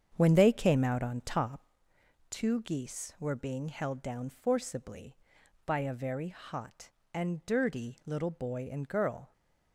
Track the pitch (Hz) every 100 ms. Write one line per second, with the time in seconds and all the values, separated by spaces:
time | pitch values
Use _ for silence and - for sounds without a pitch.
0 | _ - 165 165 208 226 190 135 127 123
1 | 123 123 - 175 120 135 _ _ _ _
2 | _ _ _ - 220 240 220 147 127 -
3 | - - 147 135 135 131 151 - 143 135
4 | 139 123 131 - 247 254 - - - 104
5 | 120 - _ _ _ _ - 151 139 123
6 | 131 131 170 - - 143 107 - - _
7 | _ 170 175 165 - 240 254 131 120 131
8 | - 151 170 160 123 127 131 143 139 202
9 | 180 - - _ _ _ _